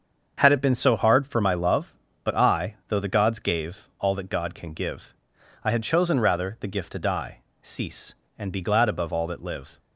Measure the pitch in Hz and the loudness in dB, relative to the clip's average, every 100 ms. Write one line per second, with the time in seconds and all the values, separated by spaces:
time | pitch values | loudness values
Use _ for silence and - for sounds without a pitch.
0 | _ _ _ - 143 139 139 123 135 113 | _ _ _ 2 4 4 2 4 2 4
1 | 113 127 139 117 98 90 87 117 170 _ | 4 4 2 0 0 2 2 0 -2 _
2 | _ _ - - 120 85 95 - _ 104 | _ _ -4 2 2 2 -2 -8 _ -2
3 | 98 107 107 113 - 85 80 95 - _ | 0 2 2 0 -2 -2 -4 -10 -20 _
4 | 98 98 95 90 85 - 82 78 87 67 | -2 -2 -4 -4 -4 -8 -12 -6 -6 -6
5 | - _ _ _ _ _ 113 113 110 170 | -14 _ _ _ _ _ -2 -2 0 0
6 | 175 143 107 87 95 107 101 98 85 92 | 2 2 2 0 -2 -6 -6 -6 -6 -4
7 | 95 90 62 - _ _ - - 92 - | -2 -2 -6 -14 _ _ -10 -6 -6 -6
8 | - - _ - 101 95 92 107 117 85 | -12 -16 _ -8 -6 -4 0 2 2 0
9 | 82 82 85 87 87 78 69 - _ | -4 -2 -4 -6 -8 -8 -10 -20 _